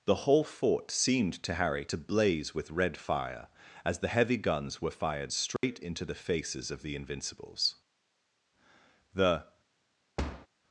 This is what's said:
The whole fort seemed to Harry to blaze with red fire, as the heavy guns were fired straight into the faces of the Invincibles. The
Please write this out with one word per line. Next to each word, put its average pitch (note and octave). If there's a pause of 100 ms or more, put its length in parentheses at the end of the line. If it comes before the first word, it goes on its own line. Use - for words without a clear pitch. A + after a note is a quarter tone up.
The G2
whole C#3+
fort -
seemed B2
to F2
Harry D2
to F#2
blaze F2+
with D2+
red E2
fire, B1+ (360)
as F2
the F#2
heavy A2+
guns D2+
were D#2+
fired D2
straight -
into E2+
the D2+
faces D2+
of C#2
the D2
Invincibles. - (1400)
The F2+ (1160)